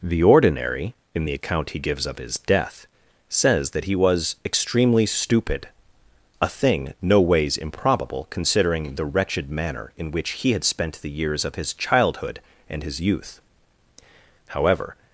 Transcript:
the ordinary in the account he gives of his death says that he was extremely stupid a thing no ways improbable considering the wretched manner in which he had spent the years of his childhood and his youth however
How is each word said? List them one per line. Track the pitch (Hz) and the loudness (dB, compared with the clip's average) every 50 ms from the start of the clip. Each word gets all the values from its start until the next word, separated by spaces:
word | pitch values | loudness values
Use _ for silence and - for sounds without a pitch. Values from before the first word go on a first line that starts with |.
| - | -2
the | 87 85 82 85 | 0 2 4 8
ordinary | 98 127 160 156 92 73 62 62 64 62 65 76 113 - _ _ _ _ | 8 8 8 8 4 2 0 -4 -6 -6 -6 -6 -8 -10 _ _ _ _
in | 82 80 | -4 -2
the | 78 71 | -2 -4
account | 73 - - 90 85 73 - | -6 -6 -4 -2 -2 -4 -4
he | - 76 | -8 -6
gives | 67 76 73 71 69 | -4 -4 -4 -4 -6
of | 69 67 - | -8 -8 -10
his | 64 60 - - _ | -10 -10 -10 -10 _
death | - 95 92 73 - - - - _ _ _ _ _ _ _ _ | 2 2 2 2 -2 -10 -20 -20 _ _ _ _ _ _ _ _
says | _ - - - 139 113 76 69 - | _ -4 0 2 2 2 2 0 -2
that | - 78 - | -4 -4 -2
he | 95 98 | -2 0
was | 90 95 92 90 87 80 - - _ _ | 4 4 4 4 2 0 -4 -8 _ _
extremely | - - - - - - 120 123 123 117 113 110 | -4 -2 -2 -2 0 2 4 4 6 6 4 2
stupid | 101 - - - - 120 113 - - - 69 - - _ _ _ _ _ _ _ _ _ _ _ _ _ _ | 2 -2 -4 0 2 2 2 2 0 -4 -4 -6 -14 _ _ _ _ _ _ _ _ _ _ _ _ _ _
a | 87 | -4
thing | 90 - - - 131 101 71 67 67 - _ | -4 -2 0 2 2 2 2 -2 -8 -10 _
no | 92 92 104 104 | 2 4 6 6
ways | 90 85 90 80 76 71 - | 6 6 4 4 2 0 -4
improbable | - - 78 - - - 131 131 - - - - 65 - _ | -6 -8 -10 -10 -2 0 0 0 0 -2 -6 -6 -8 -8 _
considering | - 92 85 - - 107 92 85 85 80 78 69 69 | -8 -4 -2 0 2 2 2 2 0 -2 -4 -6 -6
the | 78 80 | -6 -6
wretched | 73 71 95 95 - - 92 73 67 | -2 0 -2 -2 0 -4 -6 -6 -6
manner | 76 76 82 80 78 60 53 - _ | -6 -4 -4 -4 -6 -8 -12 -14 _
in | - 82 78 | -10 -8 -4
which | 76 82 78 - - - | -4 -4 -4 -6 -10 -2
he | - 131 | 0 0
had | 113 90 - | 0 2 -2
spent | - - - 85 80 - - | -4 -4 -2 -6 -6 -6 -10
the | - 76 | -12 -10
years | 71 76 80 76 76 73 - | -6 -4 -2 -2 -2 -4 -4
of | 78 - | -6 -6
his | - 78 - - | -6 -8 -8 -8
childhood | - - - 131 127 113 85 78 - - 65 - - _ _ _ _ _ _ | -8 -2 2 2 4 4 2 0 -4 -10 -10 -10 -12 _ _ _ _ _ _
and | - 78 | -10 -8
his | 73 78 69 67 | -8 -8 -8 -2
youth | 85 98 95 65 - - - - _ _ _ _ _ _ _ _ _ _ _ - _ _ _ - _ _ _ _ _ | 0 0 0 -2 -4 -14 -20 -20 _ _ _ _ _ _ _ _ _ _ _ -20 _ _ _ -20 _ _ _ _ _
however | - - 73 73 85 95 82 - - - _ _ _ | -10 -4 0 2 2 2 2 -2 -10 -12 _ _ _